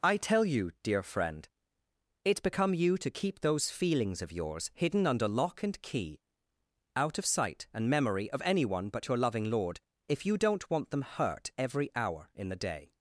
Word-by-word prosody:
I 205 - +6
tell 220 +2 +4
you, 115 - 0
dear 100 -3 +1
friend, 80 -3 -3 0.8
it 200 0 +4
become 190 0 +2
you 175 +1 +4
to - - -4
keep 195 0 -4
those 150 -1 +3
feelings 120 - 0
of 85 - -9
yours 85 -1 -4
hidden 180 +2 +2
under 120 -4 +2
lock 150 - 0
and 200 -2 -2
key, 75 -4 -5 0.7
out - - +1
of - - -2
sight - - +2
and 110 +2 -1
memory 105 -8 +2
of - - -4
anyone 110 - +2
but - - -6
your 125 - +2
loving 115 -3 +1
Lord, 90 -7 -1 0.3
if 145 +4 -1
you 210 +1 +3
don't 210 -3 +2
want 160 -3 -1
them 145 - 0
hurt 135 - -3
every 130 +3 -1
hour 105 -10 -2
in 95 -2 -7
the - - -4
day. 90 - -6
130 Hz, 190 wpm, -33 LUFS, -, 0.8 s, I